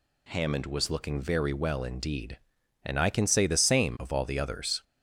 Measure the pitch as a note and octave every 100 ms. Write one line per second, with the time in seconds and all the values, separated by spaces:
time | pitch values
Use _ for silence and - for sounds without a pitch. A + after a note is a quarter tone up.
0 | _ _ - F#2 D#2+ C#2+ C2+ C#2+ - D#2
1 | - D2 C#2 E2+ C#2+ C#2 D#2+ C#2 B1+ B1+
2 | D2+ C#2+ A#1+ C2+ _ _ _ _ - C#2
3 | F2+ - G#2 - F#2+ D#2 - C3 E2+ A#1+
4 | - C#2 C2 C2+ C2+ - - - _ _